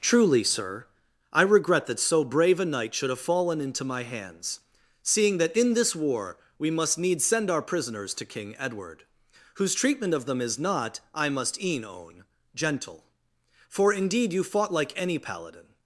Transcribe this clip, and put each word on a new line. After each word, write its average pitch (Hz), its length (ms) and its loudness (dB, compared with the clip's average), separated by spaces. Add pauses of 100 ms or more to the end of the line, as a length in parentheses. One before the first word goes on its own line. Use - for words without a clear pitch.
Truly, 180 420 4
sir, 98 440 -4 (440)
I 160 120 4
regret 180 420 6
that - 140 -4
so 160 240 2
brave 165 360 4
a 190 60 0
knight 127 280 -2
should 131 180 -2
have 127 100 -4
fallen 175 400 0
into 135 240 -6
my 127 180 -4
hands, 98 560 -10 (440)
seeing 208 340 2
that 165 180 2
in 240 200 4
this 233 200 2
war 120 420 -2 (200)
we 156 140 -2
must 160 260 0
needs 175 280 0
send 220 240 2
our 160 120 0
prisoners 110 540 -6
to - 100 -10
King 107 320 -10
Edward, 101 460 -10 (520)
whose 190 200 0
treatment 240 400 0
of 127 100 -4
them 127 160 -2
is 113 160 -4
not, 147 420 -4 (140)
I 151 160 0
must 135 340 -4
e'en 151 220 -2
own, 90 380 -16 (320)
gentle; 131 500 -4 (640)
for 202 240 2
indeed 196 400 0
you 185 100 0
fought 208 300 0
like 156 260 -2
any 180 200 -2
paladin. 85 480 -12 (180)